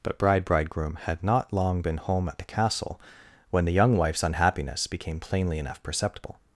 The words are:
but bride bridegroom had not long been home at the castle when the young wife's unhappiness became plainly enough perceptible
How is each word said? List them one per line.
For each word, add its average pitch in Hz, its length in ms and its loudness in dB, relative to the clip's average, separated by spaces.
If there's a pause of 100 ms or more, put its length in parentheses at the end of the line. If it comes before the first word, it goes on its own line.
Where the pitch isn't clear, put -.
but 95 140 -4
bride 98 280 4
bridegroom 80 580 0
had 82 200 -4
not 113 300 0
long 92 280 0
been 80 160 -2
home 92 300 -2
at - 100 -10
the - 60 -14
castle - 560 -4 (520)
when 87 140 4
the 85 60 2
young 104 260 6
wife's 80 260 0
unhappiness 80 640 0
became 82 320 -8
plainly 90 400 -2
enough 71 240 -10
perceptible - 560 -6 (160)